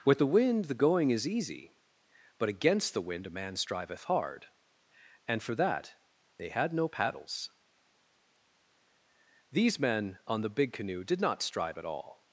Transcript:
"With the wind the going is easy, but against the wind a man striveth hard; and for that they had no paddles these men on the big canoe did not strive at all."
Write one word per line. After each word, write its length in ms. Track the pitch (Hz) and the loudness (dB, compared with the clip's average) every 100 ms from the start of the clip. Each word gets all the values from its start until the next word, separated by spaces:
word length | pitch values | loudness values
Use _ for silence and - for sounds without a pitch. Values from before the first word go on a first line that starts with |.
"With 160 | 135 139 | 6 6
the 80 | 139 | 6
wind 400 | 190 254 226 160 | 6 6 2 0
the 80 | |
going 360 | 120 147 180 143 | 2 4 6 4
is 160 | 117 135 | 2 0
easy, 460 | 226 135 67 76 _ _ _ _ _ - _ | -4 -4 -10 -14 _ _ _ _ _ -20 _
but 100 | 110 | -4
against 460 | 95 156 208 - | 2 2 4 0
the 60 | 107 | -4
wind 260 | 87 87 95 | -4 -6 -6
a 40 | |
man 260 | 90 95 95 | -8 -8 -6
striveth 480 | - 92 87 90 | -4 -4 -6 -10
hard; 440 | - 180 73 67 - _ _ _ _ - - - - | -2 0 0 -8 -18 _ _ _ _ -20 -20 -16 -6
and 160 | 113 | -4
for 120 | - | -2
that 420 | 117 180 78 - - _ _ _ - | 0 0 0 -6 -20 _ _ _ -12
they 120 | 85 | -6
had 220 | 113 151 | -2 -2
no 160 | 165 160 | 0 -2
paddles 640 | - 110 71 73 - - _ _ _ _ _ _ _ _ _ _ _ _ _ _ _ _ _ _ _ _ | 0 -2 -2 -12 -12 -12 _ _ _ _ _ _ _ _ _ _ _ _ _ _ _ _ _ _ _ _
these 280 | 143 233 - | 2 2 2
men 400 | 135 110 101 95 - | 2 2 -2 -6 -4
on 160 | 110 | -2
the 80 | 107 | 0
big 220 | 104 139 | 0 -2
canoe 320 | - 98 90 | -2 -6 -6
did 160 | 92 180 | -2 0
not 220 | 190 104 | 0 0
strive 360 | - - 82 82 | -4 -2 -4 -4
at 60 | |
all." 420 | 82 76 - - _ | -8 -8 -10 -20 _